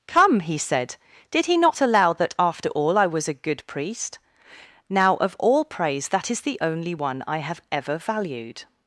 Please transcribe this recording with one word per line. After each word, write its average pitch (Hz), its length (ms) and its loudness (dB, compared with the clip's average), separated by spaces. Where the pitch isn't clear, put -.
"Come," 330 340 6
he 160 160 -4
said, 131 380 -2
"did 320 160 0
he 349 120 2
not 339 240 4
allow 208 320 4
that - 260 -2
after 175 300 0
all 156 280 0
I 202 100 4
was 160 200 -2
a 156 60 -4
good 143 340 -6
priest? - 520 -8
Now, 190 280 4
of - 220 0
all 269 240 4
praise, 147 460 -4
that 190 200 -2
is 233 120 -4
the 277 180 -4
only 165 360 -4
one 139 340 -6
I 156 100 -4
have 160 240 -8
ever 147 260 -4
valued." 151 680 -6